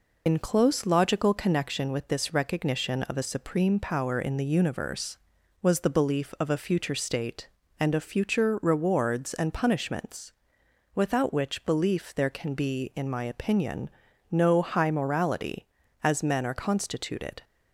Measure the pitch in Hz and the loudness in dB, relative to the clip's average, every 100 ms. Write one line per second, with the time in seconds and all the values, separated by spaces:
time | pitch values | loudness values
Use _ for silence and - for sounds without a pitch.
0 | _ _ 160 160 - 214 247 294 185 170 | _ _ -2 0 0 4 4 2 2 2
1 | 185 202 208 202 196 151 135 - 135 135 | 4 2 2 2 2 2 0 -4 -2 -4
2 | - 139 - 151 135 - 156 127 - 131 | -2 -4 0 -2 -2 -2 -2 -2 -2 -4
3 | - 131 - - - 180 185 202 - 156 | -2 -4 -4 -6 -4 0 2 2 0 -2
4 | 127 123 - 135 139 160 170 127 69 - | -2 -2 -2 -2 0 2 2 0 -6 -6
5 | - - _ _ _ _ 185 170 160 156 | -10 -12 _ _ _ _ 2 4 2 2
6 | 143 143 139 - 151 147 - 175 - 143 | 2 0 -4 -4 -2 -2 0 -2 0 -4
7 | - 123 117 - - _ _ _ 156 156 | -2 -4 -4 -10 -20 _ _ _ 0 0
8 | - 190 202 - 220 214 165 156 170 175 | 0 -2 0 2 2 2 2 2 4 2
9 | 117 120 135 - 160 - 247 214 - 107 | 2 0 -4 -2 -2 2 2 2 -2 -6
10 | - - - _ _ _ _ _ _ - | -8 -16 -18 _ _ _ _ _ _ -2
11 | 196 247 - 147 139 - - 156 185 180 | 0 2 2 0 -2 -4 0 2 2 0
12 | - - 135 - 156 139 139 131 131 - | -4 -2 -2 -2 -6 -2 -2 -2 -6 -6
13 | 135 123 120 - - 214 131 71 135 _ | -4 -4 -6 -6 0 0 0 -4 -10 _
14 | _ _ _ 165 170 170 175 175 160 156 | _ _ _ 4 6 4 2 0 2 2
15 | 135 147 170 117 - - _ _ _ _ | 0 0 0 -2 -4 -8 _ _ _ _
16 | 151 151 151 139 123 127 - 202 - - | 0 0 0 0 -2 -4 -2 -2 -2 -8
17 | - - - - _ _ _ | -8 -8 -8 -12 _ _ _